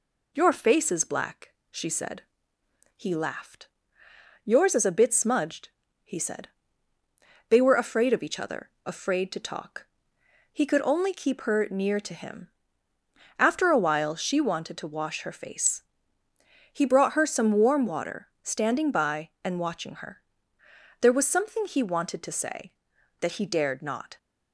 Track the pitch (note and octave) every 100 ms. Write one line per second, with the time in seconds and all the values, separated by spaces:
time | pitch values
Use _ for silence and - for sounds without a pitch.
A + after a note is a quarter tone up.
0 | _ _ _ - F4 - A3 D#4 - E3+
1 | - C3+ A#2+ - - _ _ - E3 -
2 | - F#3+ _ _ _ _ _ _ _ _
3 | G3 D#3+ D3+ - - - - _ _ _
4 | - - - _ - A#3+ F#4+ B3+ G3 E3+
5 | A#3 - A3 B3 D#3+ - - _ _ _
6 | _ E3+ - - - _ _ _ _ _
7 | _ _ _ _ _ A#3 C4 B3+ A3+ A3
8 | B3+ A3+ D3 - - - - _ - F3+
9 | - F#3 F#3+ - - - - - - _
10 | _ _ _ _ _ - D4 C#4+ - D#4+
11 | G4 F4+ C#4+ C4 - G#3+ G#3 G3 G3 G#3
12 | - E3 - - F3 _ _ _ _ _
13 | _ _ - - C#4 - F4+ C#4+ E3+ D3+
14 | D3+ D#3+ - C#4+ C4 E3 E3 E3 D#3+ D3+
15 | D#3 - - - - - - - _ _
16 | _ _ _ _ _ _ _ - C4+ C4
17 | C#4 D#4 D#4 - A3 G#3 A3 C#4+ A3 D3+
18 | - - - _ - - A3 B3+ D#4 F3
19 | D3+ D3+ D#3+ _ F#3+ F3+ E3+ E3 - E3
20 | - - _ _ _ _ _ - - _
21 | B3 B3+ C4+ F4+ G#4+ A4+ G4+ C#4+ G#3+ E3+
22 | F3 F3 - - - - - _ _ _
23 | _ _ F3 - F#3+ E3+ C#3+ C3 D3 B2
24 | - - _ _ _